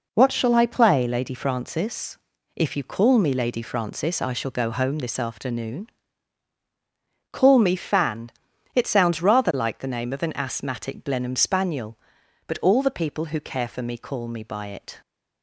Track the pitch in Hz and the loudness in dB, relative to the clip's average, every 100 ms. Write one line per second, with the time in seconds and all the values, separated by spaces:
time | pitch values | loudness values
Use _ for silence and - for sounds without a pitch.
0 | _ - 254 - 247 233 240 - 226 139 | _ 4 4 4 2 4 2 4 4 6
1 | 120 120 127 127 139 127 123 160 214 - | 2 0 -2 -4 -2 -4 -4 -4 -4 -6
2 | - - _ _ _ - 160 147 - - | -12 -14 _ _ _ -4 -2 -2 -8 2
3 | 226 254 160 131 120 117 113 123 107 - | 4 6 4 2 -2 -4 -4 -4 -4 -4
4 | 151 - 131 123 135 123 113 113 131 151 | -4 -2 -4 -2 -4 -2 -2 0 0 0
5 | 127 - 117 - 127 117 113 139 220 _ | -4 -4 -6 -6 -6 -4 -4 -8 -12 _
6 | _ _ _ _ _ _ _ _ _ _ | _ _ _ _ _ _ _ _ _ _
7 | _ _ _ - 269 269 196 180 - 190 | _ _ _ 4 6 8 6 0 0 0
8 | 143 110 120 _ _ _ _ - - 202 | 0 -4 -12 _ _ _ _ -2 2 2
9 | 175 160 180 247 233 139 113 - 135 123 | 4 2 4 4 2 0 -2 -2 -6 -4
10 | 120 139 165 - 135 - 143 123 - - | -4 -4 -4 -4 -6 -6 -8 -6 -8 -8
11 | 139 131 123 127 - 185 190 147 110 - | -6 -4 -4 -2 0 0 0 -4 -6 -12
12 | _ _ _ _ - - 170 233 269 - | _ _ _ _ -10 0 2 4 0 -2
13 | 156 - 160 151 - 135 120 - 120 120 | -4 -4 -4 -6 -4 -4 -4 -4 -6 -6
14 | - 131 117 117 110 104 104 98 - - | -6 -6 -6 -8 -8 -8 -8 -10 -14 -20
15 | _ _ _ _ | _ _ _ _